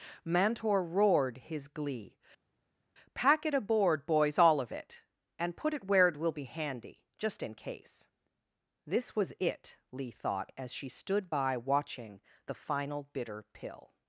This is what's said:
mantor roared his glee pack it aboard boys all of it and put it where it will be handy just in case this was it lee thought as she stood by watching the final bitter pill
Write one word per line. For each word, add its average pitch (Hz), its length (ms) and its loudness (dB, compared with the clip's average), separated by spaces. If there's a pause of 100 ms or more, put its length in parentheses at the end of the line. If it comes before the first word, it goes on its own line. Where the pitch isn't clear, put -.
(240)
mantor 196 600 2
roared 165 560 2
his 143 280 -8
glee 131 500 -6 (960)
pack 302 320 2
it 294 80 0
aboard 202 520 2
boys 151 320 4
all 165 220 8
of 123 120 -4
it - 320 -10 (340)
and 175 180 -2
put 311 180 -2
it 202 140 -8
where 190 200 6
it 156 80 0
will 156 160 0
be 147 120 -8
handy 127 640 -6 (120)
just - 240 -4
in 113 120 -6
case - 540 -12 (760)
this 208 280 -2
was 180 240 0
it - 400 -2 (140)
lee 131 180 -6
thought 101 480 -4
as 131 160 -8
she - 140 -8
stood 190 420 -4
by 135 300 0
watching 123 640 -2 (240)
the 135 80 -6
final 143 500 -4
bitter 113 500 -6
pill - 400 -12 (160)